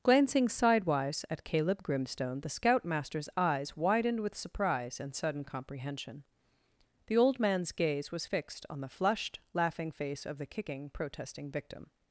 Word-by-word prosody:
Glancing 270 -1 +7
sidewise 165 - +3
at 160 - -5
Caleb 185 +5 +1
Grimstone, 130 -4 -2
the 155 +2 -7
scoutmaster's 160 - +1
eyes 150 -6 +1
widened 225 +7 +3
with 210 -1 -3
surprise 130 -16 -2
and 140 -1 -8
sudden 145 0 -2
comprehension. 140 +1 -8 0.8
The 220 - +1
old 250 +2 +6
man's 190 -6 +2
gaze 145 -4 0
was 170 -2 -4
fixed 150 - -4
on 150 - -8
the 135 - -6
flushed, 195 - 0
laughing 170 -1 0
face 145 -2 -6
of 150 - -6
the 145 - -6
kicking, 145 -6 -8
protesting 145 -1 -7
victim. 145 0 -8
155 Hz, 150 wpm, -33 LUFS, 140-200 Hz, 0.8 s, Glancing